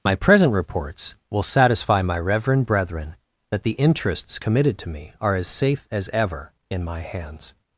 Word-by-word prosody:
My 95 -1 +2
present 185 - +6
reports 95 -5 -4 0.2
will 105 -1 -2
satisfy 120 -6 +4
my 90 -2 -2
reverend 110 +9 0
brethren 90 -7 -3 0.3
that 105 -2 -3
the 110 +1 -2
interests 150 +5 0
committed 125 -1 +1
to 90 - -10
me 75 -1 -13
are 100 -2 +1
as 90 -1 +1
safe 140 0 0
as 100 -3 -4
ever 110 -6 -3 0.2
in 90 -2 -5
my 85 -1 -8
hands. 80 -4 -11
100 Hz, 170 wpm, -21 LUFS, 90-125 Hz, 0.3 s, present